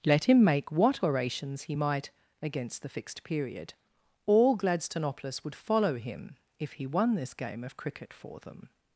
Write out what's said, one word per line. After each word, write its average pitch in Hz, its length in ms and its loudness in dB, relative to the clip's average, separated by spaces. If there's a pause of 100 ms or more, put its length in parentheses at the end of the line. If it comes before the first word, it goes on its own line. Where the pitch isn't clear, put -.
Let 147 200 4
him 254 200 8
make 147 280 4
what 202 320 4
orations 139 600 -2
he 147 120 -6
might 147 380 -2 (300)
against 139 440 -8
the 139 60 -10
Fixed - 340 -12
Period, 139 500 -6 (540)
all 233 280 6
Gladstonopolis 160 880 -4
would 147 120 -10
follow 214 420 0
him 110 400 -10 (220)
if 151 140 -6
he 135 120 -8
won 208 300 0
this 139 180 -4
game 117 320 -10
of - 120 -14
cricket - 360 -10
for - 260 -16
them. - 300 -18 (260)